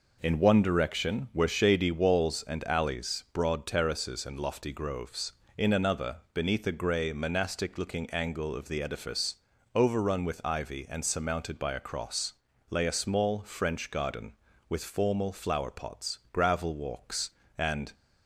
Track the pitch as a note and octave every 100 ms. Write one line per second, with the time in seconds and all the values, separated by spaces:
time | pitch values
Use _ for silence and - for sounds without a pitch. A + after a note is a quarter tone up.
0 | _ _ E2 D#2+ G2+ G#2+ F#2+ F2 D#2+ -
1 | E2+ A2+ C3+ - E2 - G#2 F#2+ F2+ E2
2 | F#2 F2+ D#2+ - - D#2 - E2 D#2 B1
3 | - - - - E2 D#2+ - F2 D#2+ D2+
4 | - B1 - C#2 C#2+ - D2+ C#2+ D2+ B1+
5 | A#1+ - - _ _ - G#2+ G2+ G2 F#2
6 | B1 D#2 _ - E2+ A2 G2+ E2 F2 E2+
7 | D#2+ D2+ D#2+ F2+ F#2 - F#2 - F2+ E2+
8 | D#2+ E2+ E2 D#2 D#2 C2 - D2+ C#2+ D2
9 | - - - - _ _ _ A2 B2 A#2
10 | G2+ F#2+ F2 D#2+ D2+ D#2+ C#2+ C#2 C2 D#2+
11 | - E2+ D#2+ E2 - D#2 C#2+ C2 - C#2
12 | A#1 - - _ _ _ _ E2+ E2+ -
13 | - G2+ G#2 G#2 G2+ - F2 E2 - D#2
14 | C#2 B1 A1 - _ _ _ E2 - -
15 | G2+ G2+ G2 - - D2+ C2 - - -
16 | - - _ - F2+ F2 E2+ D2 C#2+ A#1+
17 | - - - _ _ - D#2+ D2+ C#2 -
18 | _ _